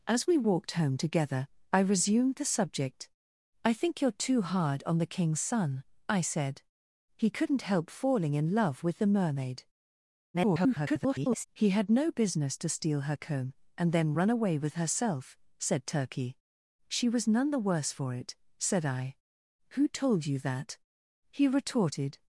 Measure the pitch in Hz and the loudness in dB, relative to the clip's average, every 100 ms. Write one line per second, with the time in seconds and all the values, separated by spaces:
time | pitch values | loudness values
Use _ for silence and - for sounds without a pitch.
0 | - 240 - 330 226 170 - 170 147 131 | 0 0 4 2 4 0 0 0 0 0
1 | 160 175 147 131 139 - - 190 196 196 | 0 0 0 -2 -6 -12 0 2 2 2
2 | 202 220 254 - 294 - 175 - 135 _ | 2 2 2 -2 -4 -2 -2 -2 -6 _
3 | - _ _ _ _ _ 226 226 349 - | -20 _ _ _ _ _ -2 0 -2 0
4 | 269 - - 254 170 185 151 139 - 165 | -2 0 0 0 2 0 0 -2 0 0
5 | 165 - 165 156 - 240 147 131 - - | 0 0 0 0 -2 -2 -2 -4 -10 -14
6 | - 202 156 170 139 143 _ _ _ _ | -2 -2 0 -2 -4 -6 _ _ _ _
7 | _ _ 220 - 320 277 - 190 156 - | _ _ -2 0 0 0 2 0 -2 -4
8 | 262 254 156 147 156 214 196 131 170 - | 0 0 0 0 0 2 0 0 -4 0
9 | 202 202 175 139 131 127 _ _ _ _ | 2 2 2 -2 -6 -8 _ _ _ _
10 | _ _ _ 170 208 165 220 185 147 302 | _ _ _ 0 2 4 2 2 -2 0
11 | 262 262 254 - - - 208 196 196 233 | 0 0 0 -2 -6 0 2 2 2 2
12 | 320 269 214 160 143 - 165 - 156 147 | 2 0 0 0 -2 -2 -6 -2 -2 -2
13 | 139 147 - 139 131 - - - 170 165 | -2 -4 -4 -4 -4 -10 -20 -2 0 2
14 | 156 151 196 240 208 151 151 170 160 - | 2 2 2 2 0 0 -2 -2 -2 -2
15 | 240 139 - - - _ - 170 - 151 | -2 -2 -8 -20 -20 _ -2 -2 0 -4
16 | 131 - 127 - _ _ _ _ _ - | -2 -4 -6 -8 _ _ _ _ _ -2
17 | 240 233 220 220 285 285 202 170 139 - | 0 2 2 2 2 0 0 0 -2 -4
18 | 131 123 - - _ _ - 190 151 127 | -6 -6 -10 -16 _ _ -2 0 0 -4
19 | 131 - _ _ _ _ _ - 294 - | -6 -10 _ _ _ _ _ 0 0 0
20 | 269 196 143 135 135 127 151 - _ _ | 2 2 0 -2 -2 -4 -8 -14 _ _
21 | _ _ _ - 277 269 - 247 165 - | _ _ _ 0 2 2 0 0 0 0
22 | 139 - _ | -6 -8 _